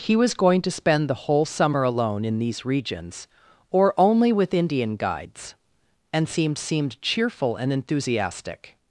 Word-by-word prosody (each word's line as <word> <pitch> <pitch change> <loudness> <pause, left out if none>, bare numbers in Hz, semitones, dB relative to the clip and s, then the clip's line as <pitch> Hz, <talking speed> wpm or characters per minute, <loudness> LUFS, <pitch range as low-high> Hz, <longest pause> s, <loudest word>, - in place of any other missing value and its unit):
He 220 - +2
was 240 0 +3
going 185 -1 +3
to 185 - -2
spend 155 -4 +1
the 125 - -5
whole 150 0 +2
summer 145 -2 +1
alone 115 -4 -1
in 110 0 -2
these 115 -1 -4
regions, 110 -11 -5 0.4
or 195 +1 +4
only 230 +5 +5
with 195 -4 +1
Indian 145 - 0
guides; - - -7 0.6
and 160 0 0
seemed 155 -3 -1
seemed 145 -6 -3
cheerful 230 - -1
and 125 +5 -3
enthusiastic. 135 -4 -4
145 Hz, 155 wpm, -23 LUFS, 120-185 Hz, 0.6 s, only